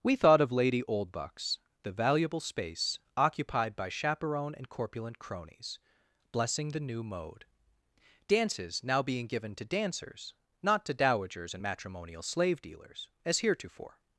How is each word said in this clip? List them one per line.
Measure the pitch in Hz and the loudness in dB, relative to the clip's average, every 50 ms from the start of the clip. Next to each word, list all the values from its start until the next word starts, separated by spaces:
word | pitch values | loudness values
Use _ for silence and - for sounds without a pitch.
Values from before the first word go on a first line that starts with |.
| - | 4
We | 233 269 | 2 4
thought | - - 160 156 147 | 8 10 10 10 10
of | 147 123 | 8 4
Lady | 123 123 123 131 123 123 120 | 4 4 4 4 4 2 0
Oldbuck's | - 113 104 101 90 - 85 71 - _ - - - - - _ _ _ _ - | 0 0 0 -2 -4 -4 -6 -6 -6 _ -8 -6 -6 -6 -6 _ _ _ _ -10
the | 101 | -8
valuable | 95 104 113 131 143 156 165 156 - 160 | -2 2 2 4 4 4 2 0 -2 -6
space | - - - - 95 82 82 - - - - - _ _ _ | -6 -6 -6 -4 -6 -4 -4 -2 -2 -2 -2 -6 _ _ _
occupied | 127 139 156 - - 143 - - 123 113 110 107 | 2 2 2 2 -2 -6 0 0 0 0 0 -2
by | - 95 95 | -6 -6 -6
chaperone | - - - 151 156 - - 151 151 143 143 147 151 | -4 -2 -2 -2 -2 -2 -2 -2 -2 -2 -2 -4 -6
and | - 127 | -10 -12
corpulent | - - - 117 107 - 117 113 113 - _ | -10 -6 -6 -6 -4 -4 -8 -8 -8 -10 _
cronies, | - - 101 90 82 - - _ - - - - _ _ _ _ _ _ _ _ _ _ | -10 -10 -8 -8 -10 -12 -16 _ -12 -12 -12 -12 _ _ _ _ _ _ _ _ _ _
blessing | - 117 117 120 - - 151 151 | 0 0 0 2 0 -2 -2 -2
the | 143 156 | -4 -4
new | 147 131 117 117 113 | -4 -4 -4 -6 -6
mode; | 110 98 87 78 80 - - - _ _ _ _ _ _ _ _ _ _ _ _ - _ _ _ | -6 -6 -6 -8 -8 -12 -14 -20 _ _ _ _ _ _ _ _ _ _ _ _ -20 _ _ _
dances | - 196 226 226 208 - - 92 85 - - - | 2 2 2 4 0 -2 -6 -6 -6 -6 -6 -2
now | 123 131 139 135 | 2 2 2 2
being | 135 131 123 120 | 0 -2 -2 -2
given | 110 123 113 107 107 101 | -2 -4 -4 -4 -6 -8
to | - 110 | -8 -6
dancers, | 104 - 202 220 185 - - - - - - - - - _ _ _ _ _ - | -2 -2 0 0 -2 -4 -6 -10 -12 -14 -14 -16 -16 -16 _ _ _ _ _ 2
not | 196 214 208 _ | 2 2 2 _
to | - 135 | -4 0
dowagers | 120 135 131 123 107 95 90 - 90 85 87 - | 4 4 4 4 4 0 -4 -8 -10 -8 -8 -8
and | 92 | -4
matrimonial | 101 101 95 - - 101 92 87 85 85 82 82 | -4 -4 -4 -4 -6 -10 -10 -10 -10 -12 -12 -10
slave | - - - 165 175 185 175 - | -8 -4 0 2 2 2 0 -2
dealers, | - 78 78 - - - - - - _ _ _ _ | -4 -16 -16 -16 -18 -18 -16 -16 -16 _ _ _ _
as | 165 170 - | -2 -2 2
heretofore. | - 220 185 - - 92 - - - - - _ _ _ _ | 2 2 2 0 -2 -16 -14 -14 -16 -16 -16 _ _ _ _